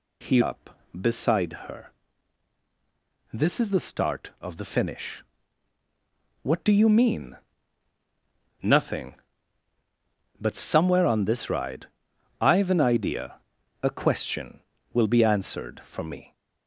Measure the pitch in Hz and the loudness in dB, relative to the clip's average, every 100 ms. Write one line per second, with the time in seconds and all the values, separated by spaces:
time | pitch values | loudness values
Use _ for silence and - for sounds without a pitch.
0 | _ _ - 127 71 - - - _ 90 | _ _ 0 2 2 -4 -18 -20 _ -4
1 | 113 - - 107 85 82 - - - _ | -2 0 2 0 -2 -6 -14 -14 -18 _
2 | _ _ _ _ _ _ _ _ _ _ | _ _ _ _ _ _ _ _ _ _
3 | _ _ _ 113 165 - 214 196 - - | _ _ _ -2 -2 0 0 0 0 -2
4 | 80 69 - _ 85 82 101 - 92 - | -2 -2 -10 _ -12 -8 -2 -2 -2 -6
5 | - - _ _ _ _ _ _ _ _ | -12 -14 _ _ _ _ _ _ _ _
6 | _ _ _ _ 131 165 - 202 220 214 | _ _ _ _ -2 0 4 4 6 6
7 | 247 85 65 - _ _ _ _ _ _ | 4 0 -8 -16 _ _ _ _ _ _
8 | _ _ _ _ _ _ 101 143 - 80 | _ _ _ _ _ _ 2 2 2 -8
9 | 67 - _ _ _ _ _ _ _ _ | -8 -16 _ _ _ _ _ _ _ _
10 | _ _ _ _ 107 - - 160 180 180 | _ _ _ _ -4 0 2 4 4 2
11 | 165 110 98 120 - 80 65 64 - _ | 4 2 0 -2 -2 -4 -4 -10 -16 _
12 | _ _ _ _ 117 180 185 180 127 120 | _ _ _ _ 2 2 2 2 2 2
13 | 95 62 64 - _ _ _ _ 135 - | 0 -4 -8 -14 _ _ _ _ -6 -2
14 | 160 127 - - 62 - _ _ _ 120 | -2 -2 -4 -8 -10 -16 _ _ _ 0
15 | 110 117 110 104 - - 62 - - - | 2 4 4 2 0 -6 -8 -14 -14 -10
16 | 80 69 - _ _ _ | -8 -10 -16 _ _ _